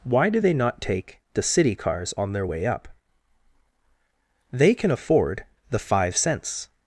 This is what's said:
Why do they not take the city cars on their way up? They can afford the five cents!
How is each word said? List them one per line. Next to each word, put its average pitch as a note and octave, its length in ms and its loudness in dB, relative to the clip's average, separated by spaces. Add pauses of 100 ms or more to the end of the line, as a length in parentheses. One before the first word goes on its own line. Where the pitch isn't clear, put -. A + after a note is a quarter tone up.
Why C3 260 2
do A3 100 0
they F#3+ 160 2
not B2 260 0
take - 400 -6 (140)
the G2+ 80 0
city C#3 320 2
cars F2+ 420 -4
on G2+ 160 -4
their G2 140 -2
way F2 220 -4
up? - 220 -4 (1600)
They D3+ 220 4
can G#3 160 0
afford A#2+ 540 0 (260)
the B2 80 -2
five F#2+ 380 0
cents! - 520 -4 (200)